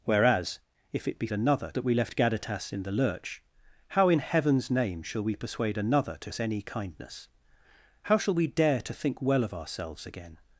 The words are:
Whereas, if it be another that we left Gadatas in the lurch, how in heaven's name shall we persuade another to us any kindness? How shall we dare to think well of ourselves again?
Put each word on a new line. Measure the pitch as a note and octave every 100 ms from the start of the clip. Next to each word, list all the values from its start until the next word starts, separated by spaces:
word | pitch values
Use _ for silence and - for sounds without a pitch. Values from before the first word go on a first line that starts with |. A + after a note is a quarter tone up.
Whereas, | - G#2+ A#2+ G2+ F2 - _ _ _
if | C#3 -
it | -
be | A2
another | G#2 A#2+ C#3 E2
that | C3
we | B2
left | A#2+ A2+ -
Gadatas | A#2 A2 - G2+ -
in | G#2
the | F#2+
lurch, | G2+ B2+ F2 - - _ _ - - _
how | G3 F#3+
in | D#3+
heaven's | - E3 D3 C3+ -
name | B2+ A2+ E2+
shall | E2 A2+
we | G#2
persuade | G2+ A2+ - A2 G#2
another | G#2 C#3+ - -
to | -
us | -
any | A2+ G#2+
kindness? | - A#2 G2 D#2+ C2 - - _ _ _ _ _ _ _
How | - G#3+
shall | -
we | F3 D#3+
dare | - D#3 B2+
to | -
think | - D3 -
well | C3 C3+
of | G#2+
ourselves | F2 D#2+ - E2 D2+ -
again? | F2+ F2 D#2+ _